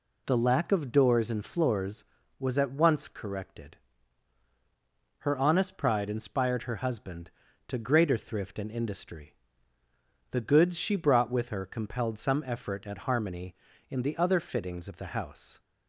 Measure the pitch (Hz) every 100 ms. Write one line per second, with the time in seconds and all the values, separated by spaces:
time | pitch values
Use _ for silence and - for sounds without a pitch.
0 | _ _ - 123 123 131 170 180 139 143
1 | 127 120 110 110 - 175 151 104 95 107
2 | - _ _ _ 131 127 135 139 165 151
3 | - - 104 98 95 - 73 - _ _
4 | _ _ _ _ _ _ _ _ _ _
5 | _ _ 147 135 139 175 190 - 135 107
6 | 101 107 - 139 127 127 - 110 127 117
7 | 95 85 85 _ _ _ - 123 110 156
8 | 165 120 - 107 95 - 107 117 113 95
9 | - 82 73 _ _ _ _ _ _ _
10 | _ _ _ 127 110 147 175 175 - 202
11 | 147 123 120 123 117 101 95 117 107 127
12 | 117 110 - 139 127 120 - 98 101 101
13 | - 123 104 87 92 _ _ _ _ 131
14 | 127 156 175 185 - 113 90 87 85 87
15 | 92 117 78 - - - _ _